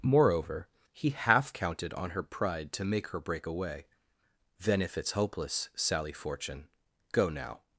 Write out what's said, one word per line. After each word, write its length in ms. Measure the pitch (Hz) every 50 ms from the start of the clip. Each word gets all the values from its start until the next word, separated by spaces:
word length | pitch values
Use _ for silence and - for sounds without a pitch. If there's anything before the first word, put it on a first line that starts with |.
Moreover, 640 | - 127 135 151 147 107 85 82 71 - 71 - - _ _ _ _ _
he 200 | _ - - 147
half 420 | 139 - - 117 113 127 143 - -
counted 400 | - 98 85 82 - 85 82 -
on 180 | - 92 87
her 120 | 85 92 82
pride 480 | _ - - 107 95 85 80 78 73 -
to 120 | - 98
make 220 | 98 107 107 101
her 120 | - - 87
break 280 | 78 - 85 80 -
away. 400 | 82 82 87 95 85 73 76 - _ _ _ _ _ _ _ _ _ _ _ _ _ _
"Then 240 | _ - 110 101 95
if 160 | 92 85 -
it's 140 | 82 73 -
hopeless, 580 | - 104 104 98 - 85 76 - - - - - _
Sally 360 | - - - 90 80 78 76
Fortune, 560 | 73 - - 76 71 - - - - 82 76 _ _ _ _ _ _ _ _ _
go 180 | - - - 87
now." 320 | 156 71 64 - 110 - _ _ _